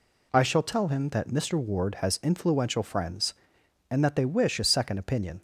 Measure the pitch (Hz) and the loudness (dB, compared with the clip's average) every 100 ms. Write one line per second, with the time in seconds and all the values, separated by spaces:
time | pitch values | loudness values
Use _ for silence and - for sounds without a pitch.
0 | _ _ _ 131 127 160 - 233 185 139 | _ _ _ 2 4 2 0 -2 0 0
1 | 143 117 - 135 - 165 113 95 95 - | 0 -2 0 -2 0 -2 0 0 0 0
2 | 95 - 151 175 175 143 123 117 - 101 | -2 0 0 0 2 2 0 -2 -2 -4
3 | 87 92 - - _ _ _ _ _ 135 | -4 -4 -6 -6 _ _ _ _ _ 0
4 | 147 147 131 202 220 - - - - 98 | 2 2 0 2 0 0 0 2 0 -4
5 | - 127 90 85 | -2 -2 -2 -6